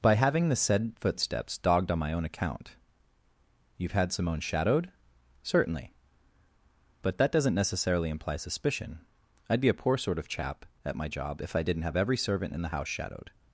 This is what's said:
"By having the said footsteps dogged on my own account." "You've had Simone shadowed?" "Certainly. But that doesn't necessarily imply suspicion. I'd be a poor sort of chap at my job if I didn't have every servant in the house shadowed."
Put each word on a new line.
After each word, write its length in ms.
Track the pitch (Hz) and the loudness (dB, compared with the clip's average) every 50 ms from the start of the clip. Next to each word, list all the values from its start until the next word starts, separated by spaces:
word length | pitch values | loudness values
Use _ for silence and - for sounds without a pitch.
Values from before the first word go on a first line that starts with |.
"By 140 | - 110 107 | 8 6 6
having 340 | 110 131 139 143 165 170 | 6 4 2 4 2 2
the 80 | 165 131 | 2 2
said 380 | - - - 104 101 113 113 - | 2 2 2 2 2 2 -2 -6
footsteps 600 | _ - 98 - - - - - 57 - - - | _ -2 -2 0 0 -4 -4 -4 -6 -6 -6 -10
dogged 340 | - - 92 87 90 92 85 | -2 2 4 4 4 4 2
on 80 | 87 82 | 0 0
my 140 | 78 76 80 | 0 0 -2
own 100 | 85 82 | -2 -2
account." 540 | 80 - - 92 80 58 - - - - - _ _ _ _ _ _ _ _ _ _ _ _ _ _ _ _ _ _ _ | -4 -4 -4 -4 -4 -4 -6 -12 -18 -20 -20 _ _ _ _ _ _ _ _ _ _ _ _ _ _ _ _ _ _ _
"You've 160 | - 87 85 | -6 -6 0
had 220 | - 98 92 90 - | 2 2 2 2 0
Simone 260 | - 87 85 82 78 | -2 0 0 0 -2
shadowed?" 540 | - - - 78 82 101 131 160 170 180 _ _ _ _ _ _ _ _ _ _ _ | -4 -2 -2 0 4 4 4 2 2 -4 _ _ _ _ _ _ _ _ _ _ _
"Certainly. 500 | - - 175 - - 85 71 - - _ _ _ _ _ _ _ _ _ _ _ _ _ _ _ _ _ _ _ _ _ _ | 2 2 2 2 2 -2 -6 -6 -12 _ _ _ _ _ _ _ _ _ _ _ _ _ _ _ _ _ _ _ _ _ _
But 160 | - 95 90 | -2 -2 2
that 160 | - 131 143 - | 2 2 4 4
doesn't 220 | 160 139 131 85 | 2 2 4 2
necessarily 540 | 95 101 - - 90 - 92 90 87 82 80 | 2 0 0 0 -2 0 2 2 2 2 0
imply 280 | 78 76 - - 76 | -4 -4 -4 -4 -4
suspicion. 600 | 76 - 82 - - - 143 135 - 104 - - 78 - _ _ _ _ _ _ _ _ - | -4 -6 -8 -10 -2 -2 -2 -2 -2 -8 -10 -10 -14 -16 _ _ _ _ _ _ _ _ -2
I'd 120 | 113 123 | 0 4
be 80 | 135 123 | 4 2
a 120 | 101 - | 2 4
poor 160 | - 127 131 | 2 0 0
sort 200 | 123 - 104 87 | 2 0 -2 -2
of 120 | 78 76 - | -2 -4 -6
chap 360 | - - - 67 69 _ - - _ _ _ | -8 -8 -6 -8 -8 _ -14 -20 _ _ _
at 100 | 73 - | -6 -4
my 140 | 62 78 76 | -4 -6 -6
job 320 | - 71 69 73 73 - | -4 -6 -6 -6 -6 -6
if 120 | - - - | -8 -2 -2
I 100 | 87 80 | 0 0
didn't 200 | 90 85 82 80 | 0 0 0 -2
have 140 | 85 73 | 0 0
every 200 | 87 98 113 131 | 0 2 2 0
servant 360 | 120 - - 101 90 95 - - | -2 0 -2 -2 -2 -2 -4 -4
in 80 | 82 | -6
the 140 | 85 78 | -4 -4
house 160 | 80 73 71 | -4 -4 -4
shadowed." 440 | - - - - - - - - - _ _ _ _ | -6 -6 -6 -8 -8 -10 -12 -14 -16 _ _ _ _